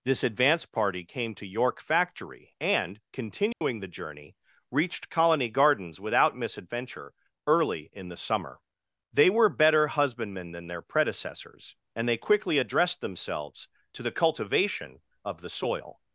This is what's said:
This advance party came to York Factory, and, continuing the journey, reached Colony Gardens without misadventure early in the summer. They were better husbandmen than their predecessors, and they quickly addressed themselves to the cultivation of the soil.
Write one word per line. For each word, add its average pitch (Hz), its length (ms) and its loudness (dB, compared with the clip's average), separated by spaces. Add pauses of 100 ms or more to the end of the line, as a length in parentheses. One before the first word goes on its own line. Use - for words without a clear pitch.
This 131 200 2
advance 131 420 2
party 98 380 0
came 113 320 -6
to - 100 -12
York 113 340 0
Factory, 156 840 -4
and, 110 400 -2 (100)
continuing 127 680 -4
the 95 60 -8
journey, 76 500 -12 (340)
reached 151 380 -2
Colony 160 400 2
Gardens 110 500 2
without 120 380 2
misadventure 110 760 -6 (340)
early 123 460 2
in 92 160 -8
the 87 80 -6
summer. 85 440 -2 (520)
They 156 180 6
were 214 200 4
better 156 380 4
husbandmen 117 640 -2
than 85 160 -8
their 85 140 -6
predecessors, - 960 -4 (220)
and 117 100 -2
they 117 80 2
quickly 185 440 2
addressed 139 420 0
themselves 87 680 -6 (260)
to - 80 -12
the 117 100 -2
cultivation 131 880 -2 (240)
of 85 160 -6
the 87 100 -10
soil. 95 500 -4 (140)